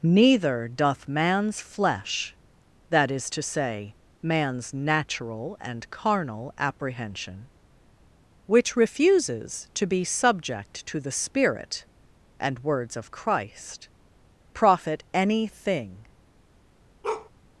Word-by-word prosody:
Neither 170 - +6
doth 140 +3 0
man's 185 +9 +1
flesh, 180 - -1 0.5
that 150 -4 +5
is 135 -2 -3
to 155 - -4
say, 115 -9 -4 0.3
man's 145 -7 -1
natural 135 -6 -2
and 120 -1 -10
carnal 155 - -2
apprehension, 120 -6 -6 1.0
(which 240 +4 +4
refuses 280 - +3
to 205 - +1
be 185 -1 0
subject 160 - 0
to 155 - -5
the 140 -1 -7
spirit, 270 - 0 0.5
and 130 -2 -3
words 130 -6 -2
of 115 - -10
Christ,) - - -4 0.7
profit 170 -5 +4
any 215 +4 +2
thing. 115 - -5
145 Hz, 95 wpm, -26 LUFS, 120-190 Hz, 1.0 s, Neither